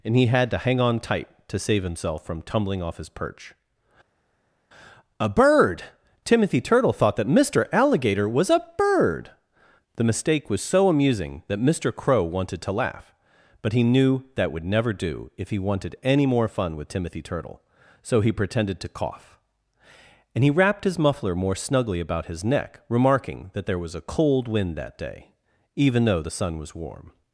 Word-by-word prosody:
And 115 +1 -1
he 125 0 +6
had 125 0 +3
to - - -1
hang 125 0 +1
on 120 -2 +2
tight - - -6
to - - -4
save 105 -3 0
himself 85 -3 -6
from 85 -3 -8
tumbling 95 0 -3
off 85 -1 -7
his - - -13
perch. - - -11 1.7
A 110 - +1
bird! 285 - +5 0.4
Timothy 205 - +4
Turtle 235 - +4
thought - - +2
that - - -1
Mister 285 0 +3
Alligator 130 - +3
was 125 - +1
a 340 +1 +4
bird! 405 -1 +2 0.6
The 115 - -1
mistake 145 +7 0
was 100 -3 -2
so 190 - +4
amusing 125 - +1
that 100 - -3
Mister 145 +2 +1
Crow - - +2
wanted 95 +1 -5
to - - -4
laugh. - - -5 0.5
But 110 - -2
he 120 0 +3
knew 130 +2 +4
that - - 0
would 80 +1 -9
never 110 +5 0
do 95 - -7
if - - -10
he 105 - -3
wanted 95 -2 -4
any 135 +2 +3
more 120 -4 +2
fun 90 -4 -4
with 75 -1 -11
Timothy 90 -4 -7
Turtle. - - -10 0.4
So 120 -4 +1
he 115 - +2
pretended 105 -5 -3
to - - -8
cough. - - -10 1.0
And 115 - +2
he 145 - +6
wrapped 200 +5 +3
his 185 -4 -1
muffler 140 - +1
more 95 +2 -2
snugly 105 -4 -1
about 85 -1 -5
his 85 -2 -9
neck, - - -2
remarking 125 -5 +1
that 100 -3 -7
there 90 -3 -2
was 85 0 -9
a 80 - -9
cold 135 -6 +1
wind 100 -7 -2
that 75 - -11
day, - - -12 0.4
even 125 -5 +3
though 100 -7 +2
the 80 +1 -9
sun 85 -2 -4
was 75 -1 -13
warm. 80 -2 -14
115 Hz, 180 wpm, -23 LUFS, 95-135 Hz, 1.7 s, he